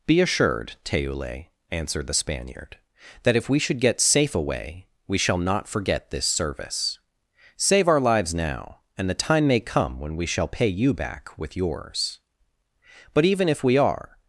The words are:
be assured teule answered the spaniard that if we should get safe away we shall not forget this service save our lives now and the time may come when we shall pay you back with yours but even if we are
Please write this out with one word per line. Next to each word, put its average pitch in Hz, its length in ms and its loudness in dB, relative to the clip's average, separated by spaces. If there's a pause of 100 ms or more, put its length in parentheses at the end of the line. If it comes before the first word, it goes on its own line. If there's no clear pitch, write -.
be 165 160 4
assured 71 600 0
teule 67 640 -4 (220)
answered 78 380 -6
the 76 60 -6
spaniard - 640 -6 (460)
that 120 120 4
if 117 140 0
we 139 100 2
should 147 200 -2
get 117 220 2
safe 147 320 4
away 71 540 -4 (200)
we 98 100 0
shall 92 200 2
not 92 300 -2
forget 92 420 -2
this - 160 -4
service - 760 -4 (580)
save 190 300 4
our 160 120 6
lives 110 340 2
now 78 480 -4 (160)
and 95 120 -2
the 90 60 0
time 156 320 2
may 123 120 4
come 65 400 -2
when 76 160 -8
we 85 100 -4
shall 85 220 -2
pay 117 220 -2
you 107 260 0
back - 440 -8
with 78 180 -8
yours - 640 -4 (920)
but 151 140 4
even 190 220 4
if 147 160 0
we 127 140 4
are - 400 0 (100)